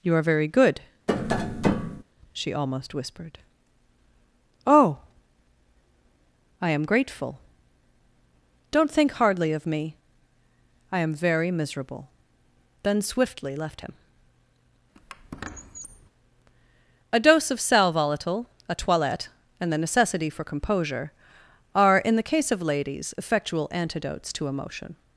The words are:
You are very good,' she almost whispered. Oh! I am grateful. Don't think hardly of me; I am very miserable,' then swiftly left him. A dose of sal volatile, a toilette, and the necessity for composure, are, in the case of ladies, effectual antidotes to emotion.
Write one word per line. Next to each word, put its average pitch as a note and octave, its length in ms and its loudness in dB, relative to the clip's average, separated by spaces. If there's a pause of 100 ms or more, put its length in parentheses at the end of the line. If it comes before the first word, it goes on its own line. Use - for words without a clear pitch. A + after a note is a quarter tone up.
You E3+ 120 2
are D#3+ 80 2
very D#3 240 2
good,' A#3+ 340 4 (1500)
she - 220 -6
almost C3+ 400 -4
whispered. D#3+ 460 -10 (1300)
Oh! B3+ 320 6 (1600)
I F3 80 0
am D3+ 160 0
grateful. D3+ 540 -2 (1300)
Don't D4+ 220 2
think D4 220 2
hardly F3+ 380 2
of D#3 140 -4
me; D#3 320 -4 (920)
I F#3 100 -2
am D#3+ 140 0
very E3 380 0
miserable,' C#3 600 -8 (720)
then G#3 180 0
swiftly D3 560 -4
left D#3 240 -10
him. - 140 -14 (3250)
A A#3+ 80 2
dose D4+ 320 6
of B3 100 -4
sal G3 300 4
volatile, D#3+ 580 -2 (180)
a F3 60 -4
toilette, E3 560 0 (320)
and F3 100 -2
the D#3 120 -2
necessity E3 480 0
for - 120 -12
composure, D3 680 -4 (640)
are, F#3+ 240 6
in A3+ 160 2
the A3 140 0
case D#4 220 0
of F#3+ 120 0
ladies, C#3+ 560 -4
effectual - 520 -2
antidotes D#3 640 -6
to D3+ 140 -6
emotion. - 480 -10 (220)